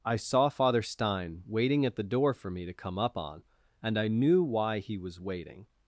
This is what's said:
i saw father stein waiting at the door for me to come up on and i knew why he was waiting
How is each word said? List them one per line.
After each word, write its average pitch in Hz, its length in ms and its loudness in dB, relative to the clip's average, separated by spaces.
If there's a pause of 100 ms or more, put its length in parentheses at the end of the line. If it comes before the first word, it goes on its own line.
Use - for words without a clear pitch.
i 117 120 0
saw 131 340 4
father 127 320 2
stein 92 640 -2
waiting 131 400 2
at 120 120 -2
the 110 60 -2
door 127 300 2
for - 160 -8
me 90 160 -6
to 90 80 -8
come 92 240 -6
up 117 200 -2
on 80 260 -8 (400)
and 110 160 0
i 107 80 0
knew 139 360 4
why 110 360 0
he 104 180 -6
was 87 220 -10
waiting 90 480 -8 (200)